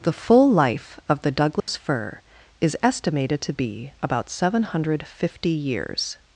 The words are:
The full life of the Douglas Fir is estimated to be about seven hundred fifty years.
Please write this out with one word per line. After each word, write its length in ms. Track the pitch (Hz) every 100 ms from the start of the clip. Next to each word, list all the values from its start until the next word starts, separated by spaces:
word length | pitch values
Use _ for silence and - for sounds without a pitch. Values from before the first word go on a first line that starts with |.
The 100 | 170
full 360 | - - 233 277
life 500 | 190 135 127 - - -
of 140 | 147
the 80 | 147
Douglas 480 | 139 151 208 - -
Fir 440 | - 131 107 - _ - - _
is 160 | 165 -
estimated 580 | 240 - - 151 135 147
to 120 | -
be 400 | 143 123 104 135 -
about 300 | 139 123 -
seven 320 | - 180 226
hundred 420 | 220 165 156 151
fifty 460 | 156 - 170 - 175
years. 680 | 160 143 110 - - - - _